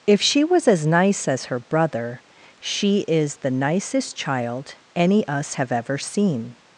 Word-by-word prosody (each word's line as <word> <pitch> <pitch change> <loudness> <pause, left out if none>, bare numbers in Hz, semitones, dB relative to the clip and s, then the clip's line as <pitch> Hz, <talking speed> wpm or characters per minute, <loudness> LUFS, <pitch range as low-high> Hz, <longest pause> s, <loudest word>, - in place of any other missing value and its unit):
If 205 -2 +6
she 285 +8 +5
was 330 -2 +2
as 180 -10 +4
nice 180 +4 +3
as 130 -4 -1
her 125 - -5
brother, 120 -4 -2 0.4
she 200 -1 0
is 155 -2 0
the 135 - -3
nicest 170 - -1
child 125 -1 -5 0.2
any 190 +5 +3
us 145 +1 -4
have 130 -3 -3
ever 120 +4 -3
seen." 140 - -2
155 Hz, 160 wpm, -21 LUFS, 130-200 Hz, 0.4 s, If